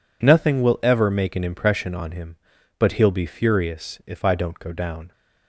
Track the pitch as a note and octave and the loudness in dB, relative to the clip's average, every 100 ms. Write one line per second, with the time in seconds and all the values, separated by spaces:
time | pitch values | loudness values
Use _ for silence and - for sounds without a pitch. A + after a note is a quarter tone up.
0 | _ _ B2 D#3+ D#3 C3+ B2 - A#2+ A#2+ | _ _ 4 6 4 2 2 2 2 2
1 | G#2 G2 F#2+ F#2 F2+ F2 G#2+ G#2 F#2 F2 | 2 2 -2 -2 -6 0 0 0 -4 -8
2 | E2 E2+ E2+ E2 _ _ _ _ G#2 - | -8 -10 -12 -18 _ _ _ _ 0 4
3 | G#2+ F#2 F2 - A2+ G#2 E2+ E2 - - | 2 2 -8 -4 0 0 -2 -8 -16 -18
4 | - F2+ G2 F2 F2 - F#2 E2+ F2 E2 | -14 -4 -2 -2 -4 -8 -12 -8 -8 -10
5 | E2+ _ _ _ | -14 _ _ _